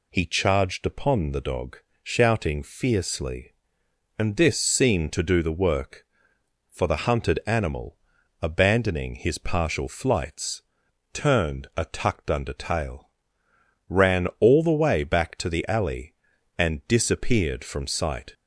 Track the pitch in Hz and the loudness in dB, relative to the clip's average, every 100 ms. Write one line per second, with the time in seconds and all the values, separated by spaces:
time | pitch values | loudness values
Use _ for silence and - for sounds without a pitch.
0 | _ - 82 - 101 98 95 - 87 - | _ -4 -2 0 2 2 2 -2 -6 -4
1 | 143 123 73 69 67 64 64 - _ _ | 0 0 0 -4 -6 -6 -8 -16 _ _
2 | - - 117 110 80 76 69 - 131 104 | -6 2 4 4 -2 -4 -8 -4 0 0
3 | - - 67 64 67 _ _ _ _ _ | -2 -6 -6 -8 -14 _ _ _ _ _
4 | _ - 107 104 165 - - - 131 92 | _ -4 -2 2 2 2 -2 2 4 4
5 | 78 - 82 87 80 82 92 69 67 - | 0 -2 2 2 2 0 0 0 -6 -16
6 | _ _ _ _ _ _ _ - 110 - | _ _ _ _ _ _ _ -4 -2 0
7 | 120 120 - 82 - 113 90 64 58 _ | 0 0 0 -2 0 -2 -2 -6 -10 _
8 | _ _ _ _ 82 80 95 117 110 80 | _ _ _ _ -6 2 4 4 0 -4
9 | 64 62 87 - - 90 80 - 65 - | -6 -6 -6 -4 -2 0 -2 -4 -8 -6
10 | 127 104 65 - - - _ _ _ _ | -2 0 -2 -10 -10 -10 _ _ _ _
11 | _ - 147 127 78 67 - - 82 - | _ -2 2 4 2 -4 -8 -6 -6 -2
12 | 110 - - 76 65 69 - 85 69 62 | -2 -2 -4 -2 -4 -10 -4 -4 -4 -12
13 | _ _ _ _ _ _ _ _ _ 90 | _ _ _ _ _ _ _ _ _ 4
14 | 95 92 90 _ 107 147 165 151 156 90 | 4 4 0 _ 6 6 4 2 2 2
15 | 71 85 80 - 92 82 - 110 90 64 | 2 0 0 -4 -4 -4 -2 -2 -2 -4
16 | 73 _ _ _ _ - 85 78 - 117 | -10 _ _ _ _ -2 -2 -2 0 0
17 | - 90 - 117 78 62 - 73 65 - | 2 0 2 2 0 -4 -8 -8 -6 -4
18 | 82 62 - _ | -4 -4 -12 _